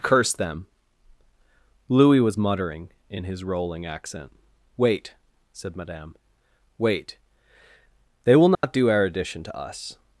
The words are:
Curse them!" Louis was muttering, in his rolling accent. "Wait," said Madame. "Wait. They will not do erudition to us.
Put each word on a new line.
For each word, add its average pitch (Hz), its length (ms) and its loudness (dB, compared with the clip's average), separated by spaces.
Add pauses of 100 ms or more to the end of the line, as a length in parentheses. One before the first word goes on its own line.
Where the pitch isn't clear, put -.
Curse 127 320 2
them!" 87 320 -6 (1200)
Louis 135 320 6
was 110 180 2
muttering, 92 540 -4 (160)
in 95 180 -10
his 92 180 -8
rolling 87 420 -6
accent. 78 460 -12 (440)
"Wait," 120 380 0 (400)
said 87 220 -14
Madame. 82 400 -14 (640)
"Wait. 104 400 -2 (1040)
They 123 120 6
will 165 140 8
not 170 240 0
do 127 160 2
erudition 95 540 -2
to - 120 -14
us. - 420 -14 (220)